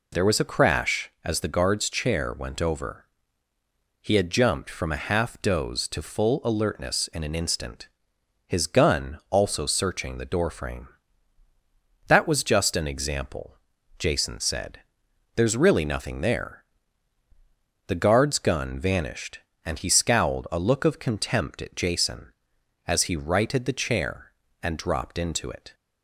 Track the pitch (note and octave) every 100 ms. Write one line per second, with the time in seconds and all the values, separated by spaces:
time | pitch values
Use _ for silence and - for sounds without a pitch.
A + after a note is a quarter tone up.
0 | _ E2+ G2 - D3+ - B2 C2 - -
1 | - _ - E2 E2+ F2 F#2 G#2 - -
2 | C3 F#2 B1 C2+ C2 - E2 D2 B1 -
3 | _ _ _ _ _ _ _ _ _ _
4 | - G#2 F2+ G#2 B2 C#2+ - - E2 D2
5 | - G#2 A#2 - G#2+ F2 A#1+ B1 - -
6 | - - G#2+ C#3+ A#2 G#2+ G#2+ - B1+ -
7 | - E2 D2+ D#2+ E2+ - A#1 - - _
8 | _ _ _ _ _ F#2 - B2 D#3 E2
9 | C2+ D#2+ _ G2 G2+ - D2 - F#2+ -
10 | C2+ B1+ B1+ F2+ E2+ - B1+ B1 C2 _
11 | _ _ _ _ _ _ _ _ _ _
12 | - D#3+ - C#3+ - G#2 - F#2 D2+ C2+
13 | D2+ C#2+ C2+ - G1+ _ _ _ _ -
14 | E2 C#2+ - A1+ - B1 G1+ - _ _
15 | _ _ _ - A#2 A2 F3+ A#2+ D2+ C#2
16 | C#2+ B1+ F#2 F2+ - - _ _ _ _
17 | _ _ _ - _ _ _ _ - F2
18 | G#2 A#2 D3 - - E2 C2 C2 F#2 F#2+
19 | C2 - - - _ _ F2 D#2 F2 -
20 | - A#2 E2 C2 - E2+ F#2+ C#3 D#3+ -
21 | - G#2+ - A#2 D2 - - - F2+ E2+
22 | B1 A#1 E2 _ _ _ _ _ - E2+
23 | - E2 C#2+ F#2 A2+ C3 B2 B2+ - A2+
24 | B1+ - - _ _ _ E2+ D#2+ F2+ D2
25 | A#1+ - E2+ D#2 B1+ - - _ _ _